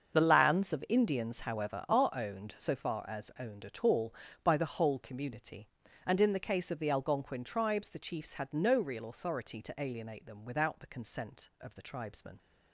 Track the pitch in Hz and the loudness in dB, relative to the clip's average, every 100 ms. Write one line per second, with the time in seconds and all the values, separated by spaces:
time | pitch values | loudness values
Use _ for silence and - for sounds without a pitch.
0 | _ 160 160 151 143 175 196 139 - 247 | _ 4 8 8 8 4 2 -2 2 2
1 | 220 131 113 117 - 110 104 95 - 240 | 4 2 -2 -4 -4 -2 -2 -4 2 4
2 | 277 131 104 98 104 - - 135 135 107 | 4 0 -4 -4 -10 -6 -2 0 0 -2
3 | - 107 107 - 120 104 135 - 233 139 | -4 -8 -8 -10 -10 -8 -12 0 2 4
4 | 113 - - - - 156 160 - 160 135 | 0 -8 -20 0 2 2 0 2 2 2
5 | - 131 143 113 - 98 - _ _ - | -6 -6 -6 -8 -12 -14 -16 _ _ -10
6 | - 185 208 190 - 190 - 160 151 139 | -2 4 4 4 0 -2 0 -2 0 0
7 | 131 139 135 127 123 226 220 208 - 160 | 2 0 -2 -8 -4 -2 0 0 -4 -6
8 | - 165 - - 139 147 202 262 151 117 | -8 -6 -6 -6 -4 2 4 4 2 -4
9 | 113 - 180 143 - 110 - - 139 120 | -8 -6 -4 -4 -4 -8 -10 -6 -6 -6
10 | 110 110 - 104 113 131 156 - - 131 | -8 -12 -14 -14 -6 0 0 -2 -12 -10
11 | 113 - 110 - - _ - - - 131 | -8 -6 -8 -10 -16 _ -16 -14 -12 -8
12 | 110 - 98 92 _ _ _ | -8 -10 -12 -18 _ _ _